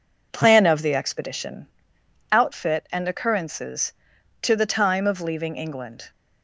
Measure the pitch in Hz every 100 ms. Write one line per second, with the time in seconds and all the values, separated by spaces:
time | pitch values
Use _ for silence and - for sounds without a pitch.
0 | _ _ _ - 226 220 185 151 156 139
1 | - - - 143 - - - _ _ _
2 | _ _ _ 220 247 - 160 156 _ 180
3 | 180 180 226 208 160 - 127 131 - _
4 | _ _ _ _ - 220 214 - 202 185
5 | 202 180 165 160 160 160 160 139 120 113
6 | - _ _ _